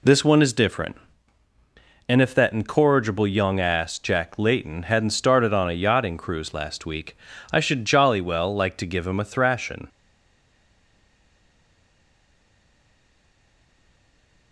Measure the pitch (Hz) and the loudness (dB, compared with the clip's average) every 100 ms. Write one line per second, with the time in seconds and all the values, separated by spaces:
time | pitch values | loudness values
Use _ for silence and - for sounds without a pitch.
0 | 131 135 151 151 143 117 101 - 82 - | 6 4 6 4 4 2 0 -2 -10 -12
1 | _ _ _ _ _ _ _ _ _ _ | _ _ _ _ _ _ _ _ _ _
2 | - 123 127 - 120 110 101 - 147 139 | 0 2 4 4 2 0 -2 2 4 4
3 | 110 98 104 98 98 95 87 85 82 - | 0 0 0 2 0 2 0 0 -4 -8
4 | - 90 80 - 107 123 82 82 87 113 | -2 -2 -2 -2 0 0 -4 -10 -2 0
5 | 110 - 131 131 113 101 90 87 101 123 | 0 -2 2 2 2 0 -2 -2 0 0
6 | 107 82 - 80 76 78 76 - 82 78 | -2 -8 -6 -6 -6 -8 -10 -10 -10 -10
7 | - _ - - - 156 151 139 107 143 | -12 _ -20 -20 -2 -2 0 -4 2 4
8 | 139 104 87 82 90 101 92 - 90 90 | 4 2 -2 -2 -2 -2 -4 -4 -6 -4
9 | 87 95 101 - 127 123 - - - _ | -4 -4 -4 0 0 0 -8 -12 -16 _
10 | _ _ _ _ _ _ _ _ _ _ | _ _ _ _ _ _ _ _ _ _
11 | _ _ _ _ _ _ _ _ _ _ | _ _ _ _ _ _ _ _ _ _
12 | _ _ _ _ _ _ _ _ _ _ | _ _ _ _ _ _ _ _ _ _
13 | _ _ _ _ _ _ _ _ _ _ | _ _ _ _ _ _ _ _ _ _
14 | _ _ _ _ _ | _ _ _ _ _